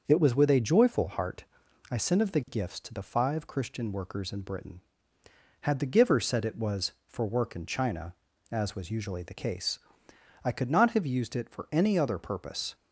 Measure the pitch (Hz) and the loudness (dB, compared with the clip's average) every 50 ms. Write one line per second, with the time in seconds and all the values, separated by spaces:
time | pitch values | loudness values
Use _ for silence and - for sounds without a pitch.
0 | _ - 147 180 165 135 117 135 147 143 143 131 113 107 156 208 240 240 - - | _ 4 6 6 6 4 6 4 4 6 4 2 4 4 6 6 6 6 4 0
1 | 87 - - - 90 92 - - - _ _ _ _ _ _ _ _ - 131 113 | -2 -2 -2 -4 -4 -4 -6 -10 -18 _ _ _ _ _ _ _ _ -4 -4 -4
2 | - - 175 196 220 196 - 151 123 - - 113 92 87 - - - - 113 104 | 0 0 2 2 2 2 0 -2 -4 -2 -2 -2 -2 -2 -6 -12 -14 -10 -10 -10
3 | 98 - - 120 123 135 151 160 - - - 139 120 - - - 120 107 98 98 | -10 -2 0 0 0 2 0 -4 -6 -4 -4 -4 -4 -4 -6 -6 -4 -4 -4 -4
4 | 92 - - 101 95 - 98 98 92 98 95 92 - 82 85 90 _ _ _ _ | -6 -4 -6 -6 -6 -6 -6 -8 -6 -6 -8 -8 -8 -12 -16 -16 _ _ _ _
5 | _ _ _ _ _ - _ _ _ _ _ _ - 147 143 131 139 131 131 214 | _ _ _ _ _ -20 _ _ _ _ _ _ -2 -2 0 0 -2 2 6 4
6 | 247 233 151 120 - - - 117 110 110 - - 113 104 101 98 92 - - _ | 6 6 4 2 2 0 -2 -2 -2 -4 -4 -2 -2 -2 -2 -2 -4 -6 -8 _
7 | _ _ - - 117 101 110 123 117 - - 87 85 - - - 131 123 92 80 | _ _ -4 -4 -4 0 0 -2 -2 -2 -4 -10 -8 -6 -4 -2 -2 -2 -2 -4
8 | 80 87 - _ _ _ _ _ _ _ 117 113 107 101 - 101 87 82 110 113 | -8 -10 -14 _ _ _ _ _ _ _ -4 -2 -2 -2 -4 -8 -6 -4 -4 -4
9 | 101 104 92 90 87 - - - - 98 95 87 - - - - _ _ _ _ | -4 -4 -6 -8 -8 -10 -10 -6 -6 -6 -4 -4 -6 -6 -8 -8 _ _ _ _
10 | _ - - _ _ - _ - - 127 - - 131 120 143 185 233 233 - 220 | _ -20 -20 _ _ -20 _ -4 -4 -4 -2 -2 -2 2 4 4 4 6 4 0
11 | 175 135 127 127 117 - - 123 113 - - - - _ 151 156 196 214 202 180 | 0 0 -2 -2 -2 -2 -4 -6 -6 -6 -10 -12 -10 _ 0 2 2 2 2 2
12 | 151 120 101 85 - - 101 90 - - - - - - - _ _ _ | 0 0 -2 -6 -4 -4 -6 -6 -6 -8 -8 -8 -10 -10 -12 _ _ _